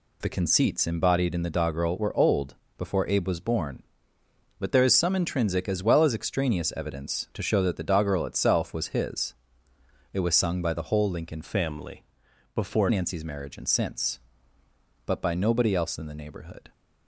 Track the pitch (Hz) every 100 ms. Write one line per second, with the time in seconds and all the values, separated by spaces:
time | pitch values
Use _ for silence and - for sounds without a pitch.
0 | _ _ 90 - 87 - 127 - - 85
1 | 90 87 90 87 85 85 82 80 85 92
2 | 104 - 156 85 69 - _ - 87 98
3 | 92 101 90 85 113 117 73 64 - _
4 | _ _ _ _ _ _ 95 127 127 -
5 | 175 190 175 - 107 90 95 92 98 139
6 | 160 110 - - 135 92 82 - 73 69
7 | 69 - - - 90 101 92 85 82 98
8 | 101 92 67 - 120 87 78 82 - 123
9 | 73 - - _ _ _ _ _ _ _
10 | _ 98 87 - 90 90 85 80 82 107
11 | 104 87 82 80 - 101 82 76 73 73
12 | _ _ _ _ _ - 101 113 98 104
13 | 85 85 78 71 71 - - - 101 -
14 | - - _ _ _ _ _ _ _ _
15 | - 92 90 87 104 117 113 92 82 -
16 | 78 76 73 - 80 - - _ _ _